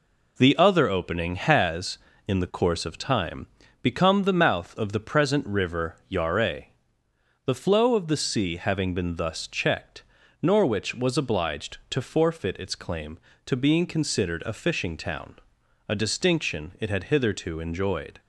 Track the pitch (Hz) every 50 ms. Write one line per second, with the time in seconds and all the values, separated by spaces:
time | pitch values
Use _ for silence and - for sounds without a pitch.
0 | _ _ _ _ _ _ _ - 127 135 147 - 170 208 190 175 135 107 98 90
1 | 85 - 85 87 85 85 90 - - - 151 123 95 85 80 87 98 - - -
2 | _ _ _ _ _ - 98 92 90 - - - 101 87 85 80 - 82 78 -
3 | - - 135 110 85 76 73 65 - _ _ _ - _ _ _ - 143 - -
4 | 180 190 196 202 190 196 190 175 165 139 101 87 87 - - - 110 101 104 107
5 | - - - 151 147 127 139 147 - 101 101 101 92 85 82 85 82 82 - _
6 | _ _ 95 87 82 82 87 107 113 92 73 64 - _ _ _ _ _ _ _
7 | _ _ _ _ _ _ _ _ _ - 127 - - 185 196 214 233 254 240 214
8 | 175 156 156 - - - - 120 98 87 82 87 - - 98 95 95 92 87 92
9 | 90 90 85 85 85 82 - - - - - - - 160 110 - - _ _ -
10 | _ _ _ _ _ _ _ _ - 165 202 214 196 139 107 92 - - - 110
11 | 123 131 123 160 139 123 110 92 85 80 76 71 - - - - _ _ - 135
12 | 127 - - 160 160 165 160 - - 98 - - 92 - - - - - 90 80
13 | 76 76 80 - _ _ _ _ _ - 139 123 131 143 156 170 175 170 - 160
14 | 147 - - - 101 85 85 82 - - - - - 175 165 - - 87 80 78
15 | - 87 78 - - - - - _ _ _ _ _ _ _ _ _ - 107 104
16 | 110 104 - - - 185 170 156 - - - 78 76 82 - - 110 95 98 95
17 | 87 - 147 147 123 107 92 - - 92 82 80 82 85 82 87 98 98 92 78
18 | 69 - - - _